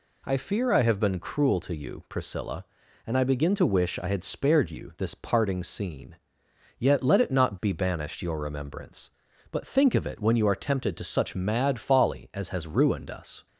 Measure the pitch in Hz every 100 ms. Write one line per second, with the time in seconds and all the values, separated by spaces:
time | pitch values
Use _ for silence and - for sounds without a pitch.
0 | _ _ - 135 - 208 254 185 117 101
1 | 104 92 - - 143 92 - 80 67 50
2 | _ - - - 57 76 - _ _ _
3 | - 127 131 131 165 202 104 95 87 -
4 | 90 98 - - 139 160 90 69 52 -
5 | 92 - - 117 101 92 87 - 98 71
6 | 62 - _ _ _ _ _ _ 123 143
7 | 131 202 - 131 131 92 104 82 92 85
8 | 76 - 87 78 76 73 71 - - -
9 | - _ _ _ _ - - - 277 117
10 | 73 - 104 117 104 98 - 139 110 85
11 | 87 - 110 92 95 113 139 127 - 131
12 | 101 64 - 101 98 90 80 90 147 82
13 | 78 - - - _